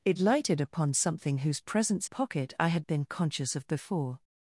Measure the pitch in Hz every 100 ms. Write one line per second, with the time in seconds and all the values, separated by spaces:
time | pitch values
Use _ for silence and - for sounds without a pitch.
0 | 196 185 190 277 - 156 143 165 147 135
1 | - 165 147 139 151 143 - 214 220 190
2 | - - 262 156 135 - 165 170 156 151
3 | 143 - 165 - 131 143 - 151 - 185
4 | 131 127 _ _